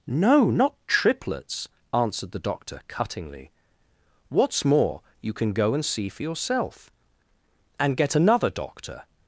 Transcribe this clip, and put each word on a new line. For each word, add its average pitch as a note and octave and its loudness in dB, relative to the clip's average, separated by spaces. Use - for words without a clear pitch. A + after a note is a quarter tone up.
"No, G3 4
not G3 2
triplets!" - -2
answered A2+ 0
the F#2 -6
doctor - -8
cuttingly. C#2+ -8
"What's G3+ 0
more, C#3 2
you A2 -4
can G#2+ -2
go G#2+ 2
and D3+ -4
see G2 -4
for - -10
yourself. - -6
And C#3 0
get D3 0
another F3 4
doctor. - -10